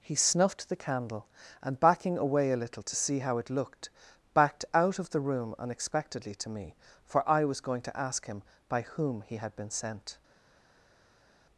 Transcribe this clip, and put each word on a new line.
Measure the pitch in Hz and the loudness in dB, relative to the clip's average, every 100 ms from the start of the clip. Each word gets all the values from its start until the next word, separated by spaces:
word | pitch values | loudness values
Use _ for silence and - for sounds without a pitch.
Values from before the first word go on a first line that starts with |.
He | - | -4
snuffed | 147 - 170 190 - - | 0 2 4 2 2 -10
the | 185 | -8
candle, | - 131 117 110 - - - - | -2 -2 -2 -8 -10 -20 -20 -10
and | 135 131 | -6 6
backing | 165 175 185 175 | 6 6 0 0
away | 139 143 135 | 2 4 4
a | 123 | 2
little | 117 - | -2 -8
to | - | -6
see | - - 139 | -4 -2 -2
how | 131 120 | 0 -2
it | 117 | 0
looked, | 131 120 - - _ - - _ | -4 -4 -10 -18 _ -20 -20 _
backed | 156 147 - - | 6 6 2 0
out | 160 185 190 | 4 4 0
of | 175 | -2
the | 156 | -2
room | 139 131 113 - | 0 -2 -2 -6
unexpectedly | 123 117 - 151 147 123 104 | -8 -6 -4 -4 -4 -10 -10
to | 98 113 | -10 -8
me, | 110 82 - - - | -8 -10 -16 -20 -20
for | _ 143 - | _ 0 4
I | 156 | 4
was | 151 135 | 2 0
going | - 123 | -4 -4
to | - | -4
ask | - 131 - | -6 -4 -6
him | - 104 - _ _ | -8 -10 -12 _ _
by | 123 | -2
whom | 117 - 147 113 | -2 -2 -2 -2
he | - 110 | -8 -8
had | 107 | -8
been | - 107 | -8 -8
sent. | - 113 104 - - _ _ _ _ _ _ _ _ _ _ _ _ _ | -6 -6 -8 -12 -16 _ _ _ _ _ _ _ _ _ _ _ _ _